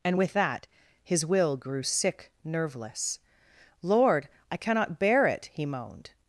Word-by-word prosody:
And 180 +1 +1
with 190 -3 +1
that 200 -1 0 0.4
his 175 -4 +1
will 175 -5 +2
grew 130 +1 -7
sick 190 +6 0
nerveless. 155 -9 -4 0.6
"Lord! 200 - +4 0.2
I 175 - -4
cannot 215 -7 -1
bear 235 +8 +5
it!" - - -1
he 150 - -6
moaned.... 125 -8 -10
170 Hz, 145 wpm, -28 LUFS, 145-195 Hz, 0.6 s, bear